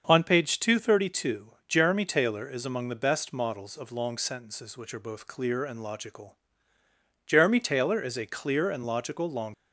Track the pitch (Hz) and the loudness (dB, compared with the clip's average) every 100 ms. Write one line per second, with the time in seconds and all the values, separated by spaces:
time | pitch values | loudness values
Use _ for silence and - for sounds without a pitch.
0 | - 165 165 175 151 - - 233 - 208 | 8 6 8 4 4 0 2 2 4 4
1 | 196 - 143 104 110 _ _ 165 165 196 | 2 -2 -2 -4 -6 _ _ 4 4 2
2 | 202 156 120 104 131 127 131 127 123 113 | 0 2 2 0 -8 -8 -4 -4 -4 0
3 | 135 156 - 131 117 101 101 - 127 120 | 0 0 -2 -4 -4 -4 -10 -14 -10 -4
4 | 120 117 - 127 113 - 113 - 110 117 | -4 -4 -6 -6 -12 -14 -14 -14 -12 -10
5 | 110 107 - - 123 123 143 117 107 104 | -10 -12 -12 -4 -2 0 -4 -8 -8 -10
6 | 110 - 101 _ _ _ _ _ _ _ | -12 -14 -20 _ _ _ _ _ _ _
7 | _ _ - 151 180 240 - 139 139 214 | _ _ 4 6 6 4 2 0 2 0
8 | 127 117 110 - 147 139 190 147 120 117 | -4 -6 -8 -6 -2 0 0 -4 -4 -4
9 | - - 170 127 110 107 _ | -4 -6 -4 -4 -8 -12 _